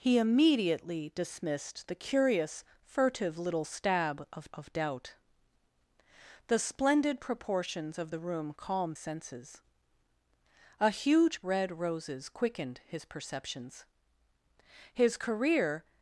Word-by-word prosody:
He 250 -1 +6
immediately 215 - +4
dismissed 165 -4 -5
the 175 - -4
curious, 180 - +1 0.2
furtive 240 - 0
little 170 -2 -2
stab 160 -5 0
of 155 -1 -14
of 150 -1 -14
doubt. 150 -6 -4 1.3
The 230 -1 +3
splendid 285 +2 +3
proportions 180 - -4
of 170 -2 -6
the 165 - -6
room 165 -3 -5
calmed 175 -1 -3
senses. 155 -5 -11 1.2
A 215 +1 +6
huge 310 +6 +4
red 190 -2 -1
roses 160 -5 -5
quickened 165 - -4
his 165 -3 -10
perceptions. 135 -3 -9 1.1
His 240 -1 +4
career.... 225 - +1
175 Hz, 105 wpm, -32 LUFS, 155-230 Hz, 1.3 s, He